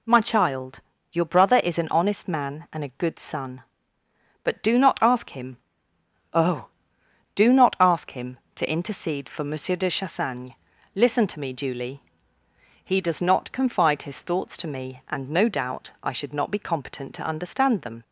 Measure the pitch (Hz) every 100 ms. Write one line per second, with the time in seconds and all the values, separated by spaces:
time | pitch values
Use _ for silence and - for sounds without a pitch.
0 | - 233 - 220 170 135 131 - _ _
1 | _ 170 165 180 190 247 175 170 165 165
2 | 190 202 - 160 139 147 156 160 139 _
3 | 170 - - 151 131 127 _ _ _ _
4 | _ _ _ _ - - 220 240 269 -
5 | 233 247 - - 127 123 _ _ _ _
6 | _ _ _ 165 165 147 - _ _ _
7 | _ _ _ - 226 262 247 - 185 170
8 | - 131 123 131 _ - - 160 175 208
9 | 175 143 - - 143 151 - 180 185 -
10 | 185 - 143 123 127 - _ _ _ 190
11 | 240 - 202 - 139 127 135 120 123 139
12 | _ _ _ _ _ _ _ _ _ 190
13 | 170 156 180 185 - - 262 - 165 147
14 | - - - 180 - - 165 135 131 131
15 | - 143 131 160 226 143 127 - - _
16 | - 127 139 147 139 202 - 160 - -
17 | 135 - 156 156 180 - 269 208 120 113
18 | -